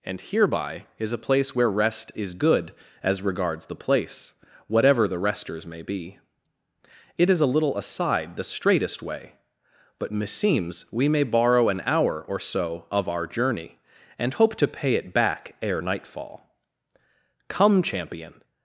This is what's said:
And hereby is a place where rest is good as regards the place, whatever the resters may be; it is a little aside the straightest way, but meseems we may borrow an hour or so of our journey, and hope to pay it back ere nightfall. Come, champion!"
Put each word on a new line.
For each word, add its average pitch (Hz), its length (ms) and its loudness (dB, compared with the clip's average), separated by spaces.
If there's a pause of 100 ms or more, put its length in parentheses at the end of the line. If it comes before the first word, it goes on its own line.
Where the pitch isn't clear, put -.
And 95 160 -8
hereby 90 680 0 (100)
is 110 160 -2
a 120 140 -8
place 135 280 2
where 120 140 4
rest 104 460 0
is 98 180 -6
good 98 400 0 (280)
as 95 200 0
regards 90 440 -2
the 87 100 -8
place, - 580 -2 (320)
whatever 117 400 4
the 87 140 -2
resters 92 460 -4
may 82 160 -12
be; 92 360 -8 (1000)
it 175 100 4
is 175 140 4
a 131 100 4
little 151 240 2
aside 92 640 -2
the 92 60 -6
straightest - 580 0
way, 76 320 -10 (640)
but - 120 -4
meseems 104 800 -2
we 135 200 0
may 151 120 2
borrow 120 460 4
an 95 140 0
hour 113 420 0
or 98 160 -4
so 85 500 -4
of 98 200 0
our 85 160 -2
journey, 117 520 -4 (400)
and 127 140 0
hope 220 220 2
to - 140 2
pay 135 260 -2
it 92 180 -4
back 110 480 -2
ere 95 220 -2
nightfall. - 680 -6 (1000)
Come, 202 340 6
champion!" 80 600 -8 (200)